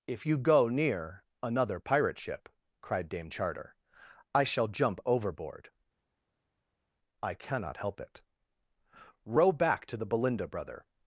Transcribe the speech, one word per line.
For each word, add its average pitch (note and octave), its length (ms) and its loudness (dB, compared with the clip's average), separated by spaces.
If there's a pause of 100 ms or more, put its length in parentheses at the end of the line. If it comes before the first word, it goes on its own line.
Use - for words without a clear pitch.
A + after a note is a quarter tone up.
"If A#2+ 180 -8
you D#3 140 2
go C3+ 280 6
near G#2+ 580 -2 (180)
another A#2 360 0
pirate C3+ 380 2
ship," - 320 -10 (320)
cried F#2 260 -4
Dame E2 220 -8
Charter, D#2+ 480 -6 (580)
"I C#3+ 100 4
shall A#2+ 240 0
jump G#2+ 360 0
overboard; G2+ 680 -2 (1500)
I G2 120 -4
cannot G2+ 440 -6
help G2+ 200 -6
it." - 220 -14 (1040)
"Row D#3 280 4
back D#3+ 340 0
to - 100 -8
the G#2+ 100 -6
Belinda, A#2 400 0
brother C#2+ 400 -10 (220)